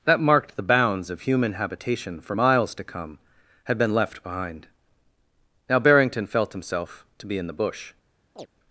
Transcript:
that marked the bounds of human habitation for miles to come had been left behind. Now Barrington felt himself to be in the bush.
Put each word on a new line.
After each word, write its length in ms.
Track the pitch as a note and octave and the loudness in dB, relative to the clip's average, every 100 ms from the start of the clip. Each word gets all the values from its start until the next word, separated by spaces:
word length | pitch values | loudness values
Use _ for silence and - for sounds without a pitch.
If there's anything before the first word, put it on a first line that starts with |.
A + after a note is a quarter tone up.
that 140 | - E3 | 4 4
marked 360 | D3+ D3 - | 6 4 2
the 80 | - | -8
bounds 460 | F#2 B2 A#2 G2 F2+ | 2 4 4 0 -6
of 120 | F2 | -6
human 320 | - C3 A#2 | 0 0 0
habitation 680 | G2 G2+ F2+ - A#2+ - E2 | -4 -6 -6 -6 -6 -6 -12
for 140 | - | -8
miles 400 | G#2 B2+ B2+ G#2+ | 0 4 4 0
to 80 | - | -6
come 360 | - F2+ D#2+ D2 _ _ _ _ | -12 -12 -12 -14 _ _ _ _
had 140 | - A2+ | -6 0
been 160 | A#2 | 2
left 280 | A2 G#2+ - | 2 -2 -6
behind. 440 | F2+ F2+ F2+ D#2+ - _ _ _ _ _ _ _ _ _ - | -12 -8 -8 -10 -18 _ _ _ _ _ _ _ _ _ 0
Now 100 | B2+ | 4
Barrington 480 | C3 C#3+ C3 A#2 G2+ | 6 6 4 -2 -4
felt 260 | A2+ G#2+ | -2 -2
himself 540 | G2 - F2 E2+ - _ _ | -6 -6 -6 -6 -14 _ _
to 80 | G2+ | -6
be 120 | G2 | -4
in 80 | F2 | -6
the 60 | |
bush. 400 | D2+ G#2 - - _ _ _ _ - - _ _ | -4 -4 -4 -18 _ _ _ _ -20 -20 _ _